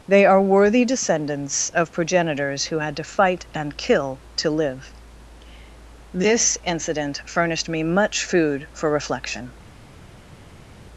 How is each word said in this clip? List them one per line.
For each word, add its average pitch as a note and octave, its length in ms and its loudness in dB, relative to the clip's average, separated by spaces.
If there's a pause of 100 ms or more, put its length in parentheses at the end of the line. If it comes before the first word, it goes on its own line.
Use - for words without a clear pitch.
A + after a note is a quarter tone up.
They G3 180 6
are F#3+ 160 8
worthy G3+ 420 6
descendants D3+ 840 -2
of E3+ 220 -2
progenitors D#3 720 -2
who D#3+ 140 -4
had D3+ 180 -6
to D#3+ 60 -10
fight F#3 500 0
and D3 240 -6
kill C#3 420 -2 (180)
to E3 120 -2
live. D3 420 -4 (1200)
This G#3 520 0
incident D3+ 640 -4
furnished E3+ 420 -2
me D#3+ 140 -4
much F#3+ 420 0
food D3 480 0
for - 160 -4
reflection. B2+ 640 -6 (1400)